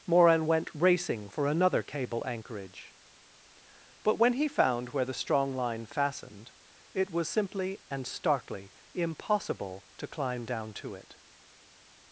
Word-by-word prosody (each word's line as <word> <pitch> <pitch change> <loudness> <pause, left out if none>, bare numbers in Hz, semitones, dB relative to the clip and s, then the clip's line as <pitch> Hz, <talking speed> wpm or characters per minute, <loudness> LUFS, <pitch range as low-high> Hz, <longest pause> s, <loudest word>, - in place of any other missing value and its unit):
Moran 170 -2 +7
went 160 0 +2
racing 170 - +2
for 145 +4 -1
another 170 +6 +3
cable 125 -5 -4
anchorage. 105 -5 -8 1.1
But 215 - +3
when 240 +2 +6
he 295 +5 +1
found 125 - +2
where 130 0 0
the 130 - -5
strong 135 +1 +1
line 120 -3 -3
fastened, 120 -4 -4 0.4
it 190 0 0
was 170 -1 -1
simply 195 -1 -2
and 135 -2 -5
starkly 125 - -2 0.2
impossible 165 - -2
to - - -7
climb 125 -5 -4
down 110 -3 -5
to - - -8
it. - - -15
140 Hz, 135 wpm, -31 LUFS, 120-175 Hz, 1.1 s, Moran